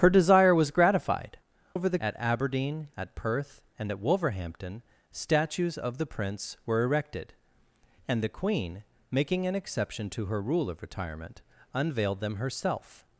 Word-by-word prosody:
Her 180 - +10
desire 190 -1 +9
was 155 -3 +4
gratified; 175 +4 +3 0.4
over 185 +1 0
the 180 -1 0
at 105 -5 -2
Aberdeen, 135 +6 -1
at - - -8
Perth, 140 +6 -4 0.2
and 110 -1 -5
at 100 -1 -4
Wolverhampton 105 - -2 0.3
statues 155 - +1
of 125 -1 -5
the 160 - -1
Prince 105 -6 -6
were 115 0 +2
erected; 150 +4 -1 0.7
and 115 -3 0
the 110 - 0
Queen, 125 - -3 0.3
making 165 +8 +1
an 185 - 0
exception 110 - -4
to 110 +2 -4
her 105 -1 -2
rule 150 - 0
of 85 - -9
retirement, 80 -3 -9 0.3
unveiled 115 -9 -1
them 105 0 -3
herself. 130 +5 -4
135 Hz, 150 wpm, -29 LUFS, 105-165 Hz, 0.7 s, Her